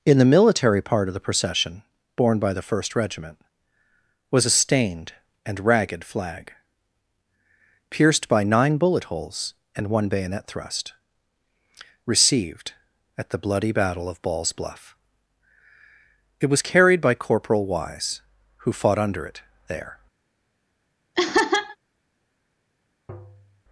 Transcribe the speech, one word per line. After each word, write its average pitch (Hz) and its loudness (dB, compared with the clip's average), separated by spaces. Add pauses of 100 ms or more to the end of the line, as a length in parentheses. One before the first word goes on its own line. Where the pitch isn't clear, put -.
In 143 6
the 131 8
military 147 4
part 101 -2
of 90 -8
the 95 -6
procession, 90 -4 (320)
borne 117 2
by 101 0
the 92 -6
First - -6
Regiment, 80 -6 (920)
was 127 4
a - 0
stained 95 0 (320)
and 98 -6
ragged 98 0
flag, - -10 (1400)
pierced 156 2
by 107 2
nine 120 2
bullet 170 0
holes - -10 (220)
and 104 -6
one 107 0
bayonet 95 -4
thrust, - -10 (1120)
received 107 0 (420)
at - -10
the - -4
bloody 101 -2
battle 90 -2
of 87 -12
Ball's 82 -2
Bluff. - -12 (1400)
It 143 0
was 139 0
carried 180 4
by 127 2
Corporal 107 0
Wise, 87 -6 (420)
who 113 -2
fought 104 0
under 98 -4
it - -18 (240)
there. - -12 (3750)